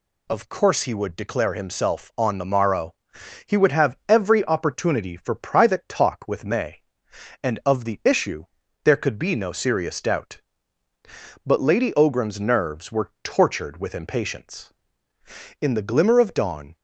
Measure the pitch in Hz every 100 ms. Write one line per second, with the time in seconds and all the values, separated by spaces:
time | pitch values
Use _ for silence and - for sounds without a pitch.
0 | _ _ _ 107 - - 202 160 - 104
1 | 98 85 104 127 110 92 95 - 101 85
2 | - - 110 98 92 98 98 92 82 _
3 | _ - - - - 202 185 143 143 -
4 | - 220 196 220 - 160 156 - 175 131
5 | 92 85 - 113 - 160 220 185 _ -
6 | 113 - - 104 101 104 78 - _ _
7 | _ - - - 131 113 143 131 117 104
8 | - - 101 78 - _ _ _ - 143
9 | 147 107 180 139 95 - 131 107 85 -
10 | 117 92 - - _ _ _ _ _ _
11 | - - - - 139 135 135 208 247 -
12 | 151 123 107 101 104 117 82 78 - 110
13 | 101 _ - - 175 - 78 85 92 92
14 | 85 127 107 - _ - - _ _ _
15 | _ _ _ - - _ 143 113 101 120
16 | 202 240 208 - 98 76 73 -